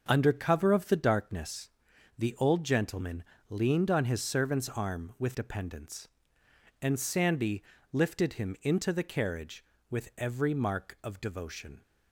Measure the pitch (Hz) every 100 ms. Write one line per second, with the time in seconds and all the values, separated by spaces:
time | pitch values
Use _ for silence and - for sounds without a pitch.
0 | - 135 143 135 - 165 190 202 - 175
1 | 127 107 - 90 78 - - _ _ _
2 | _ - 117 - 135 175 143 127 104 95
3 | 90 85 - _ _ 104 120 156 185 170
4 | 127 117 - 135 135 143 127 - 101 87
5 | 85 - 123 - - 107 90 80 71 -
6 | - _ _ _ _ _ _ _ 139 135
7 | - 185 175 160 113 101 - - _ 131
8 | 165 - 165 - 98 95 139 180 196 175
9 | 175 - 104 82 78 - _ _ _ 120
10 | - - 123 123 147 147 110 98 - -
11 | 117 98 110 90 82 - 78 69 _ _
12 | _